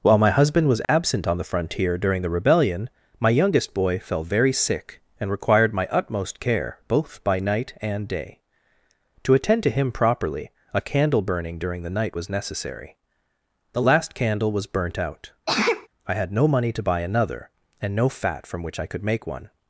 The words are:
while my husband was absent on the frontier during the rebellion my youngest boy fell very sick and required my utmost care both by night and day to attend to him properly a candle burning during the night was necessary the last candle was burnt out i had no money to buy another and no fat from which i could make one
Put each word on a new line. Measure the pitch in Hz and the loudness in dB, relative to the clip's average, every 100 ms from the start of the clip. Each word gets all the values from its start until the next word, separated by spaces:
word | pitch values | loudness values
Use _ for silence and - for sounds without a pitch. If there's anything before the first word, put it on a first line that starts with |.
while | 104 107 | 6 6
my | 107 | 6
husband | 135 147 170 156 | 4 4 4 2
was | 110 | 2
absent | - 156 170 107 87 | 2 0 0 -2 -2
on | 87 | -2
the | |
frontier | - 90 82 - 92 | -2 -4 -4 -2 -2
during | 90 98 95 | 0 0 0
the | 90 | -2
rebellion | 87 120 170 120 87 117 _ _ _ | 0 4 4 2 -2 -8 _ _ _
my | 113 | 2
youngest | 120 196 160 - | 4 4 2 0
boy | 98 95 90 | 0 0 0
fell | - 87 | -2 -4
very | 82 101 131 | 0 2 2
sick | 127 - 82 - - _ _ | 2 -2 -4 -6 -20 _ _
and | 98 | -4
required | 101 - 107 113 | -4 4 4 4
my | 104 92 | 0 -2
utmost | 165 - 104 92 - | -2 -2 -6 -6 -6
care | 127 110 60 - _ | -4 -2 -4 -10 _
both | 127 156 - | -2 -2 -6
by | - 95 | -2 0
night | 98 107 123 - | 0 -2 -4 -8
and | 107 101 104 | -6 -6 -4
day | 87 67 - _ _ _ _ _ _ _ _ | -6 -8 -16 _ _ _ _ _ _ _ _
to | - | 2
attend | 131 - 226 | 4 4 2
to | 202 | 2
him | 120 135 | 0 -2
properly | - 113 120 82 73 - _ _ | 2 2 2 -4 -6 -10 _ _
a | 104 | -4
candle | - 139 151 127 | -2 0 2 2
burning | 95 90 82 85 | 0 -4 -4 -6
during | 90 87 | -6 -4
the | 85 | -4
night | 98 110 | -4 -4
was | 85 95 | -6 -6
necessary | 101 - - 65 62 65 _ _ _ _ _ _ _ _ | -6 -6 -8 -8 -10 -14 _ _ _ _ _ _ _ _
the | 123 | 0
last | 120 156 - | 2 2 0
candle | - 117 104 107 | -4 -2 0 0
was | 104 95 | -2 -2
burnt | 98 87 - | -4 -2 -4
out | 82 76 - _ - - 240 - - _ - | -6 -8 -20 _ -4 0 0 -2 -6 _ -6
i | |
had | 98 92 | -4 -2
no | 104 151 | 2 2
money | 156 120 | 2 0
to | 113 | -2
buy | 98 87 | -2 -2
another | 87 113 95 60 - _ _ _ | 0 0 0 -4 -12 _ _ _
and | 104 101 | -4 0
no | 131 | -2
fat | - 95 78 - | 0 -4 -4 -8
from | 87 | -8
which | 82 - | -6 -8
i | 82 | -8
could | 90 | -4
make | 101 113 - | -2 -2 -4
one | 64 - _ | -10 -12 _